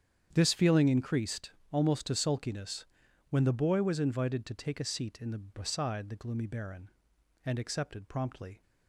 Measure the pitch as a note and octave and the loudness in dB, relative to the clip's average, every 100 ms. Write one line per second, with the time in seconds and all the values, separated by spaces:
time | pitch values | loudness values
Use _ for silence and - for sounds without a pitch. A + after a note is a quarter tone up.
0 | _ _ _ - E3 - F3 D#3+ C#3+ B2+ | _ _ _ 4 4 4 6 6 6 4
1 | - D3 G#2+ - - _ _ D3 D#3 D3 | 2 -2 -2 -8 -12 _ _ 2 4 2
2 | - B2+ D#3+ C#3+ B2 G#2 F#2+ - - _ | 0 -2 0 -2 -4 -8 -8 -12 -14 _
3 | _ _ _ C#3 C3 B2 D#3 F#3+ G3 D#3 | _ _ _ 2 4 4 2 2 2 2
4 | C#3+ B2 B2+ B2+ - - - C#3+ C#3 - | 0 0 0 -2 -4 -8 -6 -6 -6 -4
5 | A#2 - A#2 A2 G2 G2+ F#2 - C#3 G#2+ | -6 -6 -8 -8 -8 -8 -6 -2 -2 -4
6 | G2+ G#2+ A#2+ A#2 A2 A#2 G2+ F#2 F#2+ _ | -6 -8 -4 -4 -4 -4 -6 -10 -16 _
7 | _ _ _ _ C3+ A#2+ A#2 - C#3+ G#2+ | _ _ _ _ -4 -2 -2 -4 -4 -8
8 | G2 C3+ C3 - F#2 G2 _ _ | -8 -4 -4 -6 -14 -14 _ _